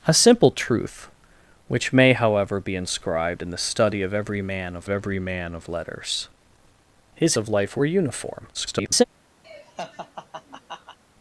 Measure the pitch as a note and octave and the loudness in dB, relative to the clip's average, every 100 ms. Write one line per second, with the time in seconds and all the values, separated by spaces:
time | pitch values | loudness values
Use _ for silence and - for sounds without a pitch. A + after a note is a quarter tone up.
0 | - D#3+ A#3 B3 C3+ - - A2 - - | 2 6 6 8 6 4 -2 -2 -2 -12
1 | - _ _ _ _ _ _ B2 - C3 | -20 _ _ _ _ _ _ -4 2 6
2 | C3 A#2+ A2+ G#2 G2 G2+ G2 F#2 F2+ - | 6 6 4 2 2 -2 -4 -6 -4 -6
3 | - E2 E2 F2 F2 F2 - - G#2+ G#2 | -2 -2 -2 -4 -8 -6 -6 2 2 2
4 | F#2+ G#2 G#2+ G2+ G2 F#2+ F2+ F2 F#2 G2+ | -2 -4 -4 -6 -4 -6 -6 -10 -4 -4
5 | G2+ F#2+ F#2 F2+ E2+ E2+ - E2+ - - | -2 -4 -4 -6 -6 -10 -8 -8 -8 -12
6 | - - - _ _ _ _ _ _ _ | -8 -8 -8 _ _ _ _ _ _ _
7 | _ - E3 A#2+ G#2+ G#2 G2+ - C#3+ F#3+ | _ 0 0 2 0 0 0 0 0 0
8 | D#3+ - - - - - - - G2+ - | -2 -4 -10 -12 -14 -10 -6 -4 -2 2
9 | A#3+ _ _ _ - - - - E3 - | 2 _ _ _ -20 -20 -18 -12 -12 -14
10 | - - - E3 _ - _ E3 - - | -16 -18 -18 -20 _ -20 _ -18 -18 -20
11 | _ _ | _ _